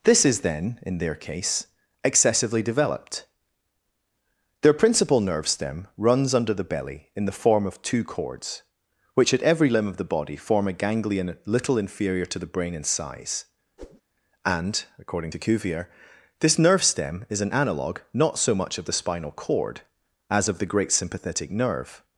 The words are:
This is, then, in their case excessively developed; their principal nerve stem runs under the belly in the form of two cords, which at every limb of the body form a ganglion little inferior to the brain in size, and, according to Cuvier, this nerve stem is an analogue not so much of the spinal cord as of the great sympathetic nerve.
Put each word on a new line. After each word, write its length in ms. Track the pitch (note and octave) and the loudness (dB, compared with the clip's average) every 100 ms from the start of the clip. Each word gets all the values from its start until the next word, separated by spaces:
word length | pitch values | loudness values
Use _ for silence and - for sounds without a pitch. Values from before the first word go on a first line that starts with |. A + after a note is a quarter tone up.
This 220 | - A#3 | 6 6
is, 160 | D3 A#2 | 4 2
then, 380 | F2+ D#2 F#2 A#2+ | -2 -2 -4 -6
in 140 | - F2+ | -6 -2
their 180 | E2 | -2
case 520 | D2+ - D#2 - - - _ _ _ | -4 -8 -6 -4 -4 -6 _ _ _
excessively 600 | C#3+ - A#2+ A2 A#2 A2+ | 2 4 4 2 0 0
developed; 640 | A2 A#2 C#3+ C2+ - - - _ _ _ _ _ _ _ _ _ _ _ _ _ | 0 0 0 -2 -8 -12 -12 _ _ _ _ _ _ _ _ _ _ _ _ _
their 100 | D3+ | 6
principal 480 | D3 A3 - - C3 | 6 4 4 4 4
nerve 360 | G2 D#2 D#2 - | 4 0 -2 -4
stem 300 | C#2 D2+ G2 - | -4 -8 -12 0
runs 340 | A2 B2+ C3+ | 4 4 4
under 180 | B2 A2+ | 0 0
the 120 | G2 | -4
belly 480 | F2 D2 C2+ C#2+ _ | -4 -4 -6 -12 _
in 100 | - | -4
the 140 | G2+ - | -4 2
form 280 | A2+ G#2+ G2 | 4 4 2
of 120 | - | -6
two 200 | - A#2+ | -4 -2
cords, 600 | - - C#2 B1+ - - _ _ _ _ _ | -2 -6 -8 -8 -12 -14 _ _ _ _ _
which 220 | - A#2+ | 2 2
at 80 | B2+ | 4
every 260 | D3+ E3 D3 | 2 4 4
limb 180 | A2+ G#2 | 4 0
of 100 | F2+ | -4
the 120 | F2 | -4
body 260 | E2 D2+ | -4 -4
form 320 | D2 - G#2+ G2+ | -10 0 0 0
a 60 | |
ganglion 640 | F2 G2+ A2+ G#2+ G2 F2+ D#2+ | -2 -2 -2 -2 -2 -4 -8
little 320 | - A#2+ - A#2+ | -2 -2 0 -2
inferior 480 | G2 - G2 F#2 | -2 -4 -2 -2
to 140 | F2+ F2+ | -4 -8
the 80 | E2+ | -6
brain 260 | F#2 F2 | -6 -4
in 100 | E2 | -6
size, 600 | D2+ - D2 C2 - - - _ _ _ - - _ _ _ _ | -4 -4 -6 -12 -8 -8 -10 _ _ _ -20 -20 _ _ _ _
and, 400 | G2 F2 F2+ A2+ - - | -4 -2 -2 -6 -10 -20
according 320 | - F2 E2 | -10 -8 -8
to 100 | E2+ | -6
Cuvier, 540 | - A2+ G2+ E2 F2 _ - - _ _ | 0 0 0 -6 -8 _ -20 -20 _ _
this 180 | D#3+ D#3+ | 2 4
nerve 380 | E3 F#3+ - | 6 6 2
stem 300 | - D2 F2 A2+ | -2 -6 -6 -6
is 120 | G2+ | -4
an 100 | G2+ | 0
analogue 520 | A#2 C3+ D2+ C#2 - _ | 0 0 -2 -4 -8 _
not 240 | A#2 D#3 - | 0 0 2
so 160 | - | 0
much 240 | G2 - - | 0 -2 -6
of 80 | |
the 80 | E2+ | -6
spinal 380 | - - F2 D2+ | -4 -4 -6 -8
cord 500 | - - B2+ A1 A#1 _ _ _ _ _ | -8 -2 -2 -2 -8 _ _ _ _ _
as 180 | G#2 G2+ | 0 0
of 120 | F2 | -2
the 80 | F#2+ | 0
great 240 | G2+ F#2 | 0 2
sympathetic 580 | - F2+ - F#2 D#2+ C#2 | -2 -2 -6 -6 -6 -6
nerve. 540 | G2+ B2 C#2+ B1+ - _ | -2 -2 -2 -8 -16 _